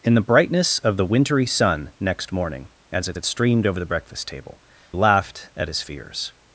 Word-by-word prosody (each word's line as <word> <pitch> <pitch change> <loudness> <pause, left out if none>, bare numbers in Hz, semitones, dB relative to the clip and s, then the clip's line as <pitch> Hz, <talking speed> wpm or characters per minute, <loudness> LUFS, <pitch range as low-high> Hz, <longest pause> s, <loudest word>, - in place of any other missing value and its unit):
In 115 0 +5
the 115 - +5
brightness 170 - +4
of 110 -3 0
the 95 - +1
wintry 135 +5 +2
sun 75 - +1
next - - -3
morning 80 -8 -6 0.2
as 90 0 -2
it 90 -1 -8
it 90 -2 -5
streamed 120 -2 +2
over 95 -3 0
the 90 - -4
breakfast 80 - -6
table - - -14 0.3
laughed 100 +1 +2
at - - -3
his - - -3
fears. 70 -3 -8
100 Hz, 190 wpm, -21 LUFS, 90-120 Hz, 0.3 s, In